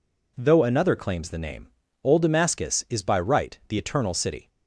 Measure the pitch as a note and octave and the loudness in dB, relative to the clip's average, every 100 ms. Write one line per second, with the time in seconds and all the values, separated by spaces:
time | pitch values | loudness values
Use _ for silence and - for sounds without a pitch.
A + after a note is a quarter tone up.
0 | _ _ _ - B2 E3 B2 B2+ F3 B2+ | _ _ _ -4 4 4 6 2 2 0
1 | - F2 D#2+ E2 D#2+ A#1 - _ _ _ | -2 -4 -6 -8 -8 -10 -18 _ _ _
2 | C3 E3 E3 D#3 E3+ - D#2+ - - A2+ | 2 4 4 2 0 -2 -4 -6 -4 -6
3 | G2 G2 F2+ C#3 E2 - _ G#2+ - D3 | 0 0 2 0 -2 -12 _ -6 -2 -4
4 | G#2+ E2+ F#2+ C#2+ _ _ | -2 -2 -4 -6 _ _